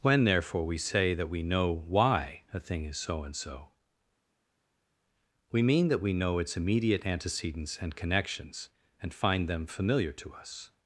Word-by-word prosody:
When, 135 -1 +6
therefore, 90 -5 +2
we 80 0 -3
say 90 +2 +2
that 85 -2 -3
we 85 -1 -4
know 90 +1 +1
"why" 85 +5 +2
a - - -6
thing 80 -4 -6
is 75 0 -8
so 80 -1 -4
and 70 0 -12
so, - - -9 1.8
we 115 0 +3
mean 155 +8 +5
that 145 - +1
we 100 -1 +1
know 90 -1 0
its 85 0 -2
immediate 105 +3 +1
antecedents 80 -3 -4
and 80 -4 -7
connections, 95 +3 -2 0.3
and - - -8
find 95 -3 +1
them 80 -2 -3
familiar - - 0
to - - -14
us. - - -13
90 Hz, 165 wpm, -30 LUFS, 85-100 Hz, 1.8 s, When